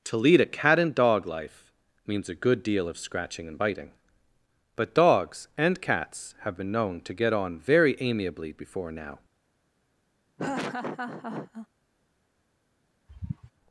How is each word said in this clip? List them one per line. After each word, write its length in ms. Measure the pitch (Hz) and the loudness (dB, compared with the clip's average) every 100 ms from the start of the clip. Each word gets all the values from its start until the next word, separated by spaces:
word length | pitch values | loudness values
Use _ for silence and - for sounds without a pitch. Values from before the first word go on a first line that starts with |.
To 120 | - 113 | -4 2
lead 240 | 127 170 | 6 6
a 60 | 113 | 4
"Cat 340 | - 147 160 | 2 4 4
and 160 | 170 131 | 4 4
Dog 300 | 120 104 85 | 4 4 0
life" 400 | 80 76 - _ _ _ _ - | -8 -8 -16 _ _ _ _ -6
means 220 | 104 95 | -6 -4
a 60 | 110 | -2
good 280 | 123 123 | 0 2
deal 240 | 107 101 85 | 0 -2 -2
of 100 | 80 | -8
scratching 520 | - 90 87 - 82 | -8 -8 -8 -10 -12
and 100 | 76 | -2
biting; 380 | 107 85 71 _ _ _ _ _ _ _ _ | -2 -2 -12 _ _ _ _ _ _ _ _
but 180 | - 110 | -6 0
Dogs 560 | - 170 113 82 - - - | 6 6 6 2 -10 -14 0
and 240 | 160 180 | 0 0
Cats 540 | - 98 73 - - - | 0 -2 -2 -12 -16 -8
have 140 | 107 | -8
been 160 | 90 98 | -6 -4
known 300 | 110 104 85 | -2 -2 -4
to 140 | - | -10
get 180 | 92 117 | -2 0
on 260 | 107 95 82 | 0 -2 -6
very 400 | - 160 151 - | 2 4 4 2
amiably 520 | 127 110 92 78 80 | -2 -2 -4 -6 -12
before 400 | 78 - 95 85 | -12 -10 -8 -8
now. 280 | 80 76 71 _ _ _ _ _ _ _ _ _ _ _ _ - 269 - 247 240 - 240 - 233 233 - 226 220 _ _ _ _ _ _ _ _ _ _ _ _ _ _ - - - - _ _ | -10 -12 -16 _ _ _ _ _ _ _ _ _ _ _ _ -6 -4 -6 -6 -8 -8 -10 -10 -10 -10 -12 -16 -18 _ _ _ _ _ _ _ _ _ _ _ _ _ _ -14 -10 -10 -12 _ _